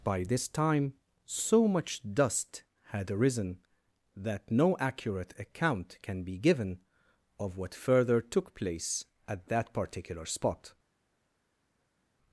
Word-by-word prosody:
By 95 Hz, -4 st, 0 dB
this 125 Hz, +6 st, 0 dB
time 145 Hz, 0 st, +2 dB, 0.3 s
so 225 Hz, 0 st, +5 dB
much 175 Hz, -7 st, 0 dB
dust -, -, +2 dB, 0.2 s
had 100 Hz, -1 st, -5 dB
arisen 105 Hz, -5 st, +1 dB, 0.6 s
that 100 Hz, 0 st, -6 dB
no 170 Hz, +11 st, +5 dB
accurate 110 Hz, -8 st, -3 dB
account 100 Hz, -, -2 dB
can 95 Hz, -4 st, -6 dB
be 95 Hz, +1 st, -8 dB
given 105 Hz, -, +3 dB, 0.6 s
of 95 Hz, -2 st, -6 dB
what 95 Hz, -1 st, -7 dB
further 125 Hz, -2 st, +5 dB
took 175 Hz, -, -2 dB
place 85 Hz, -6 st, -2 dB, 0.2 s
at 95 Hz, -4 st, -8 dB
that 115 Hz, 0 st, -1 dB
particular -, -, -6 dB
spot. -, -, -2 dB
115 Hz, 115 wpm, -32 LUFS, 95-135 Hz, 0.6 s, so